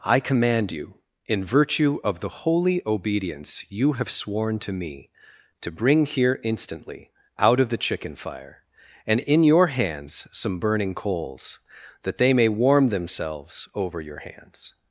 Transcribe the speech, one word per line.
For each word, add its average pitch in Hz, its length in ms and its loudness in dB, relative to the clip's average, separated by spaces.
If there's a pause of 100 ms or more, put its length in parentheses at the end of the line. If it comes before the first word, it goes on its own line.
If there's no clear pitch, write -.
I 123 160 4
command 117 520 2
you, 80 240 -8 (320)
in 98 180 0
virtue 143 580 2
of 95 180 -2
the 98 80 -4
holy 175 580 0
obedience 95 800 -2
you 123 240 0
have 120 160 -4
sworn 110 500 -2
to 101 140 -6
me, 82 380 -8 (500)
to - 80 -6
bring 135 380 2
here 127 360 2
instantly 85 680 -6 (260)
out 117 220 4
of 123 100 2
the 117 80 -2
chicken 82 380 -6
fire, 69 480 -14 (420)
and 110 140 2
in 156 240 2
your 165 240 6
hands, 85 640 -4
some 95 280 -2
burning 104 360 0
coals, 82 640 -6 (420)
that - 160 -4
they 131 160 4
may 120 160 6
warm 131 400 4
themselves 82 840 -6
over 87 260 -4
your 76 180 -10
hands." - 540 -14 (160)